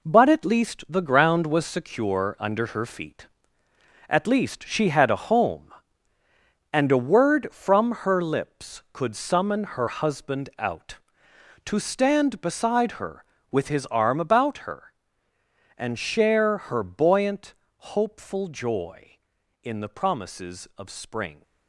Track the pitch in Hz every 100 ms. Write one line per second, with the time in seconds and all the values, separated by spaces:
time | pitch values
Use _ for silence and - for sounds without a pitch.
0 | 160 185 269 311 165 233 233 - - 175
1 | 160 131 160 170 160 160 - 180 - -
2 | 104 95 98 - 104 107 113 104 117 -
3 | 76 - - _ _ _ _ _ _ _
4 | - 156 - 262 - - - - 208 151
5 | 127 101 - 233 180 76 71 - _ _
6 | _ _ _ _ _ _ _ 151 139 131
7 | 123 214 277 302 - - - 196 233 220
8 | 190 185 170 143 - _ - - _ -
9 | 123 107 - 180 202 208 202 - 117 -
10 | 156 135 - 139 135 - 101 82 - -
11 | _ _ _ _ - - - 208 - -
12 | 262 294 285 - 175 - 226 240 233 -
13 | 90 - _ _ _ 135 - 147 123 113
14 | 110 143 160 226 285 - - 71 - _
15 | _ _ _ _ _ _ _ _ 120 113
16 | - 226 214 220 214 208 - 120 92 90
17 | 160 196 202 202 - _ _ _ - 208
18 | 208 - - 196 190 135 120 107 85 -
19 | - _ _ _ _ _ 123 110 104 -
20 | 190 147 90 - 90 90 - - 95 -
21 | - 113 92 73 _ _